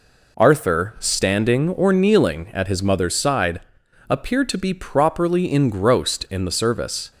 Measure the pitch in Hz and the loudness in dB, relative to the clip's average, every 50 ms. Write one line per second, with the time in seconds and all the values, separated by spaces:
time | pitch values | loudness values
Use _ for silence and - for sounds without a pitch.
0 | _ _ _ _ _ _ _ - 110 135 156 147 - 95 82 82 90 110 - - | _ _ _ _ _ _ _ 4 6 6 6 4 2 0 0 0 -2 -4 -8 -8
1 | - - - - - 95 98 104 110 120 120 127 151 170 185 - 180 196 190 185 | -6 -6 -2 0 0 0 2 2 2 2 2 2 0 -2 -2 0 0 2 2 4
2 | 190 208 220 196 127 90 73 80 82 101 - 95 92 98 101 90 98 98 98 90 | 4 4 4 4 4 2 -2 -6 -12 -8 -4 -4 -2 -2 -2 -2 0 0 0 0
3 | 92 85 - - - 143 139 120 92 87 82 85 - _ _ _ _ _ _ _ | 0 -2 -2 -2 -2 -2 0 0 -2 -2 -4 -6 -14 _ _ _ _ _ _ _
4 | - - 127 - - - 247 269 277 - - 185 - 190 180 185 - - - 135 | -6 -6 -4 -4 -4 -4 -2 -2 -2 -2 -4 -4 -4 -4 -6 -6 -10 -4 0 2
5 | 147 160 160 - 175 170 175 180 180 - 139 143 143 123 101 92 95 117 127 95 | 2 2 0 0 -2 0 0 0 0 0 2 2 2 2 0 0 2 2 2 2
6 | 73 - - - - - 95 92 95 90 - - 110 117 117 92 67 - - - | 0 -4 -6 -8 -8 -8 -6 -4 -4 -4 -4 -2 -2 -2 -2 -2 -6 -8 -8 -10
7 | - - _ _ | -10 -12 _ _